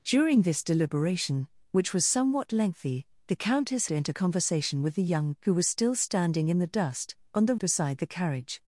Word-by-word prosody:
During 275 -2 +5
this 165 -6 0
deliberation, 155 -3 0 0.2
which 185 0 +1
was 180 -5 +3
somewhat 265 - +2
lengthy, 170 -12 -2 0.2
the 190 - -1
countess 255 - 0
into 150 0 -1
conversation 165 -3 0
with 155 0 -2
the 195 - +1
young 155 -4 -1
who 200 - +3
was 175 0 +2
still 235 +2 +1
standing 170 -9 +1
in 175 +2 +2
the 175 -2 -1
dust, 165 - -3 0.2
on 210 +1 +3
the 255 - +2
beside 170 -7 0
the 165 - -4
carriage. 145 -8 -5
175 Hz, 175 wpm, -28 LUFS, 155-210 Hz, 0.2 s, During